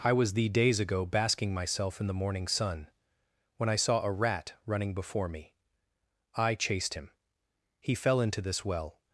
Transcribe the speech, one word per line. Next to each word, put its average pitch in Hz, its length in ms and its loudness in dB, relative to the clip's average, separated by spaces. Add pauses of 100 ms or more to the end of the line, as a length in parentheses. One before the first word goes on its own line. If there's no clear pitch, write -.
I 120 100 4
was 123 200 4
thee 113 160 2
days 117 300 4
ago 92 260 0
basking 107 480 0
myself 92 480 -2
in 107 60 0
the 98 60 -2
morning 95 340 -2
sun, 85 400 -2 (680)
when 113 120 0
I 107 60 2
saw 113 260 2
a 101 100 0
rat 98 420 -2 (120)
running 101 300 -2
before 95 320 -2
me. 80 260 -10 (800)
I 113 200 2
chased - 400 -2
him. - 180 -12 (720)
He 131 140 0
fell 131 260 2
into 110 180 0
this 95 240 -4
well. 82 380 -4 (120)